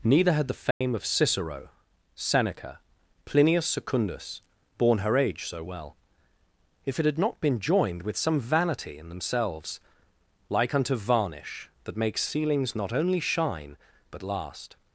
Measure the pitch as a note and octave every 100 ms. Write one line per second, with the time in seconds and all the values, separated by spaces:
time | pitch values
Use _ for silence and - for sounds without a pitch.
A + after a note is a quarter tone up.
0 | A2 D3 F3+ D3+ C3 G#2+ - - B2+ A2+
1 | - - D3 - E2 C#2 - _ _ _
2 | _ - - C3+ G#2+ E2+ C2+ - _ _
3 | _ _ - C#3+ D#3 E3+ D#3+ - - B2+
4 | G#2 C#2 - - _ _ _ - A#2+ A2
5 | G#2 B2+ B2+ D#2+ - E2+ E2+ F2+ D2+ -
6 | _ _ _ _ _ _ _ _ - C3+
7 | D3+ D3 G#3+ - D#3 A#2+ - F#3+ A2 F2
8 | G2 - D#3+ D#3 A#2 D#3 F3 D3 D#2+ D2
9 | E2 F2+ - B2 G#2+ D#2+ - - _ _
10 | _ _ _ _ _ G#2 A#2+ C#3+ C3 B2+
11 | G#2 A#2+ G2 D2+ - - - _ - G2
12 | A2 - - D#3 D3+ D3 C3 G#2+ G2 A#2+
13 | F3 F#3 - - D#3+ E2 D2 D2 _ _
14 | _ - F#2+ G2 D2+ - - - _